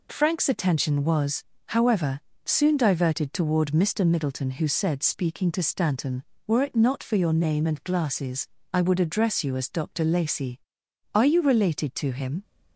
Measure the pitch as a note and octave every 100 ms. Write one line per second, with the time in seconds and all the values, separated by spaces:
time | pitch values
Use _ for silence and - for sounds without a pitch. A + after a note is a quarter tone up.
0 | _ - D4+ E4 - A3+ F#3 D#3+ - C#3+
1 | C#3+ D#3+ C#3+ - - - - A#3 A#3+ G3+
2 | D3 C3+ _ - - - D4 D4 A3 E3+
3 | E3+ D#3 D3 - D#3 D#3 D3 D3+ G3 -
4 | F3 E3+ D3 - C3 C3 D#3 - F#3 C#3+
5 | - - E3+ - F3+ F#3 E3 - E3 C3+
6 | C3+ B2+ - - - A3+ C#4 A#3 A#3 C#4
7 | - G3+ E3+ D#3+ D#3+ D3+ D#3+ D#3 - F3+
8 | D3+ - C3 C3 - - - F3+ F3+ F3+
9 | E3 G#3+ A3+ - C#3 C3 C3 - D3+ -
10 | D#3+ F3 D#3 - C3 B2 _ _ _ _
11 | _ G#3 C4+ E4+ C#4+ A#3 G3 D#3 C#3 -
12 | C#3 B2+ C3 D#3+ - _ _